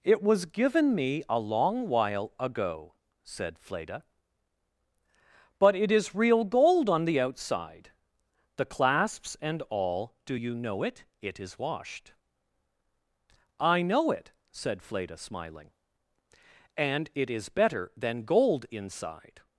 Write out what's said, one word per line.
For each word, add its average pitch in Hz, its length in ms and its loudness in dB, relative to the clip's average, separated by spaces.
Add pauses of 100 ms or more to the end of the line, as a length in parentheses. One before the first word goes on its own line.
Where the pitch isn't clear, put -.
"It 202 200 4
was 202 220 4
given 262 500 2
me 143 340 0
a 117 100 2
long 139 480 0
while 107 520 0
ago," 95 560 -4 (280)
said 82 360 -8
Fleda. 92 440 -10 (1600)
"But 196 160 6
it 196 160 0
is 214 240 0
real 226 280 4
gold 269 460 4
on 165 160 2
the 160 140 2
outside! 87 720 -4 (640)
the 131 100 -2
clasps 143 760 0
and 156 300 -4
all 95 440 -2 (120)
do 135 100 -4
you 120 220 -4
know 117 280 -4
it? 247 200 -8 (180)
it 101 180 -8
is 95 180 -12
washed." - 560 -10 (1500)
"I 175 220 4
know 240 300 2
it," - 200 -6 (200)
said 101 320 -6
Fleda 87 340 -6
smiling; 80 540 -12 (1040)
"and 147 380 -2
it 131 160 -2
is 110 180 -6
better 160 480 0
than 117 280 -4
gold 170 460 2
inside." 98 680 -10 (180)